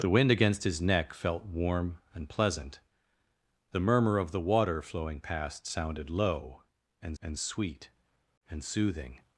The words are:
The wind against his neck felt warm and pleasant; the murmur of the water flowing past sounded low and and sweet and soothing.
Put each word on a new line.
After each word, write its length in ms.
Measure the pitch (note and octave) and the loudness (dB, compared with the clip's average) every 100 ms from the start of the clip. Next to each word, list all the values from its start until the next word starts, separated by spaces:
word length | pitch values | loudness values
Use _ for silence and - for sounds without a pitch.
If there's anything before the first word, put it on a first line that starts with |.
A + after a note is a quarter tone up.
The 80 | F#2+ | 6
wind 220 | G#2 C3+ | 6 6
against 320 | A2 G#2+ G2+ | 6 6 4
his 180 | G2 E2 | -2 0
neck 320 | F2+ F2+ D#2+ | 2 2 2
felt 320 | - F2+ E2 | -4 -4 -4
warm 540 | G#2 E2+ F2 F2 F2 E2+ _ | -6 -2 0 2 -2 -6 _
and 120 | E2+ D#2 | -12 -8
pleasant; 540 | - G#2 F2 C#2 - _ _ _ _ _ _ _ _ _ | 0 2 0 -8 -16 _ _ _ _ _ _ _ _ _
the 100 | F#2+ | 0
murmur 360 | F#2+ B2 A2+ G#2 | 4 4 4 2
of 140 | E2+ | 0
the 80 | F#2 | -2
water 420 | E2+ A2+ G2+ D#2+ | 2 2 2 -2
flowing 380 | - F2 D#2+ D2 | -4 -6 -6 -6
past 480 | - E2 D2+ - - | -6 -6 -6 -8 -8
sounded 420 | - D#2+ D#2 D2+ | -4 -4 -6 -4
low 540 | F2 G#2 D2+ C2 - _ _ _ _ | 0 0 0 -6 -18 _ _ _ _
and 180 | E2+ D#2+ | -12 -10
and 180 | E2 D#2 | -8 -8
sweet 500 | - - F#2+ C#2+ - _ _ _ _ _ _ | -8 -6 -6 -8 -20 _ _ _ _ _ _
and 120 | D#2 | -10
soothing. 580 | D2 G#2+ G#2 D#2+ C2+ B1+ _ | -6 -2 0 -2 -10 -16 _